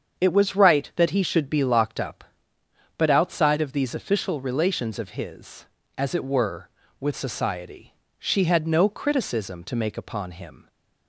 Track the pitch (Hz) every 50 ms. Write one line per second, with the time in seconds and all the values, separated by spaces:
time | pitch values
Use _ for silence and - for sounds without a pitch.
0 | _ _ _ _ 180 185 160 202 202 - - 196 202 180 160 147 127 - _ -
1 | 170 160 143 202 180 - - 165 147 135 156 147 139 127 120 113 110 - _ -
2 | 101 85 - _ - _ _ _ _ _ _ _ _ _ _ _ _ _ _ -
3 | 165 151 139 147 180 - - - 165 147 151 151 156 135 120 143 135 120 - 117
4 | - - 190 - - - 170 135 131 131 123 143 165 196 190 - 123 113 101 -
5 | 104 - - 127 113 87 80 - - - - - - _ _ _ _ _ _ -
6 | 139 131 - 170 - 135 139 131 113 98 87 85 90 _ _ _ _ _ _ _
7 | 135 147 139 - - 123 - - 127 107 92 90 90 - 76 - - - _ _
8 | _ _ _ _ - - - 202 180 156 180 165 156 165 160 160 185 208 - -
9 | - 285 285 277 - - - 113 98 - 92 87 87 - 127 120 113 107 - -
10 | - - - 107 92 90 87 87 90 80 67 64 - _ _ _ _ _ _ _
11 | _